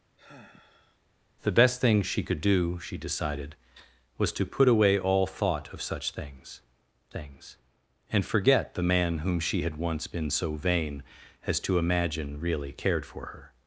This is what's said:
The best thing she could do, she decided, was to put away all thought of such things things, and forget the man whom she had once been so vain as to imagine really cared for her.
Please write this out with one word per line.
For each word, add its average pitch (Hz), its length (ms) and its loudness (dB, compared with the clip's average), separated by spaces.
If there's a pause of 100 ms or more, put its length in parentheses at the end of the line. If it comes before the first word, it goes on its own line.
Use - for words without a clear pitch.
(1400)
The 104 100 0
best 120 280 6
thing 107 220 4
she - 200 -2
could 85 200 -2
do, 87 380 2
she - 180 -8
decided, 73 580 -4 (600)
was 104 160 0
to 98 120 0
put 127 220 4
away 104 320 6
all 95 260 2
thought 82 460 -2
of - 100 -12
such - 300 -6
things 69 480 -12 (500)
things, 73 460 -12 (560)
and 101 140 2
forget 110 480 2
the - 80 -4
man 87 380 2
whom 87 200 0
she 85 220 -2
had 78 140 -2
once 80 320 -4
been 78 240 -4
so 80 240 -2
vain 76 480 -2 (420)
as 87 160 -2
to 92 160 0
imagine 80 600 0
really 73 340 -2
cared 85 320 -2
for - 220 -12
her. - 260 -16 (140)